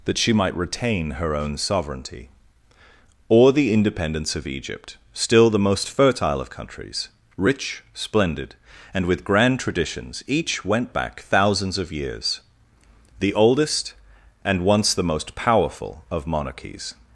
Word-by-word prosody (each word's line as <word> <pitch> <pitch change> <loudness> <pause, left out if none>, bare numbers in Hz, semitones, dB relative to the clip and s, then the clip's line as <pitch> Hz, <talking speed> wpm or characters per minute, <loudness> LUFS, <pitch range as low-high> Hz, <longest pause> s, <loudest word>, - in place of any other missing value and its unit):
That - - -2
she 115 - +4
might 95 -6 +1
retain 90 -2 -3
her 75 0 -4
own 75 0 -5
sovereignty, 65 -1 -4 1.0
or 125 +4 +8
the 145 -5 +2
independence 85 -8 0
of - - -8
Egypt, 65 -1 -10 0.2
still 115 0 +5
the 110 - +2
most 100 0 +1
fertile 125 - +2
of 65 - -10
countries, - - -9 0.3
rich, - - -1
splendid, 95 -9 -2 0.4
and 95 -2 -1
with 90 0 -1
grand 120 +6 +4
traditions 60 - -5
each 155 +5 -2
went 110 +4 -1
back - - -6
thousands 100 -2 +2
of 90 -5 -6
years; 75 -3 -4 0.8
the 95 +1 +1
oldest, 130 +8 +3 0.5
and 95 -2 0
once 105 +1 +4
the 90 - -1
most 80 -2 -4
powerful - - 0
of - - -5
monarchies. 75 -5 -7
100 Hz, 135 wpm, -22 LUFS, 80-110 Hz, 1.0 s, or